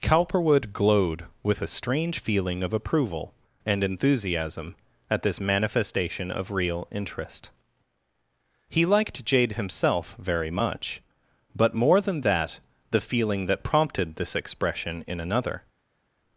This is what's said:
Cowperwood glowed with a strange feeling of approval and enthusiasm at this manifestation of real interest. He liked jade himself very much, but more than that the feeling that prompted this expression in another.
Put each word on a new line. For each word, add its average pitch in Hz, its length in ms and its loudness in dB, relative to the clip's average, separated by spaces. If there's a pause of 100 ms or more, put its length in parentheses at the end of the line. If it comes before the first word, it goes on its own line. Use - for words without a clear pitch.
Cowperwood 156 720 4
glowed 98 520 4 (180)
with 104 180 0
a 85 60 -2
strange 160 520 -4
feeling 92 440 0
of 92 100 -2
approval 104 640 -2 (300)
and 101 180 2
enthusiasm 92 920 -2 (340)
at 107 120 2
this 98 180 0
manifestation 98 920 0
of 92 200 -6
real 87 400 -2
interest. - 600 -8 (1160)
He 165 160 2
liked 208 380 0
jade 123 300 2
himself 98 640 -2
very 85 340 -2
much, - 520 -4 (520)
but 113 200 2
more 143 260 4
than 180 200 -2
that 87 380 0 (300)
the 110 120 2
feeling 107 440 0
that - 180 0
prompted 147 520 0
this - 200 -6
expression 85 720 -4
in 87 120 -6
another. 92 440 -2 (720)